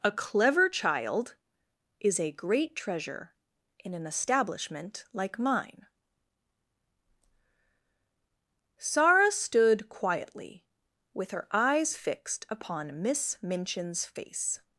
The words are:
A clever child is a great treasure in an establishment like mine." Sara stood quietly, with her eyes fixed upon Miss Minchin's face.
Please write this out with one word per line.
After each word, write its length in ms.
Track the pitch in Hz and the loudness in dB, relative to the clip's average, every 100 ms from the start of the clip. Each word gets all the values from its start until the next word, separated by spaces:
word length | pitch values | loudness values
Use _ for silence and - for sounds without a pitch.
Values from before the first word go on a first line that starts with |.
A 80 | 208 | 2
clever 560 | 202 - 208 240 311 370 | 0 -2 4 4 6 2
child 680 | - 175 147 113 170 247 - _ _ _ _ _ _ | 2 0 0 0 -2 -4 -14 _ _ _ _ _ _
is 200 | 202 185 | 0 2
a 120 | 156 | -2
great 440 | - 175 240 320 | -4 0 0 0
treasure 600 | - - 170 143 - 175 _ _ _ _ _ | -6 -6 -6 -6 -10 -12 _ _ _ _ _
in 140 | 196 | -10
an 140 | 175 160 | -8 -6
establishment 960 | - - 262 202 - - 151 180 - - | -4 0 0 0 -4 -8 -8 -10 -14 -12
like 240 | 202 190 226 | -6 -6 -2
mine." 480 | 254 233 - - - _ _ _ _ _ _ _ _ _ _ _ _ _ _ _ _ _ _ _ _ _ _ _ _ _ _ _ _ _ | 0 0 -2 -18 -20 _ _ _ _ _ _ _ _ _ _ _ _ _ _ _ _ _ _ _ _ _ _ _ _ _ _ _ _ _
Sara 540 | - 294 320 370 403 | -2 4 6 8 6
stood 580 | 403 - 233 226 214 - | 2 2 6 6 4 0
quietly, 760 | - 190 175 - - - - _ _ _ _ _ | -4 -2 -2 -4 -14 -14 -18 _ _ _ _ _
with 200 | - 185 | -8 -6
her 160 | 185 - | -8 -2
eyes 440 | 208 247 294 311 - | 2 2 2 0 -2
fixed 500 | - - - - - | -4 -4 -6 -10 -8
upon 520 | 220 - 165 151 147 | -10 -6 -8 -6 -4
Miss 340 | 208 285 - - | -2 -2 -4 -6
Minchin's 640 | 180 180 185 - 175 170 - | -4 -4 -4 -6 -6 -6 -8
face. 540 | - - - - - _ | -10 -10 -8 -6 -6 _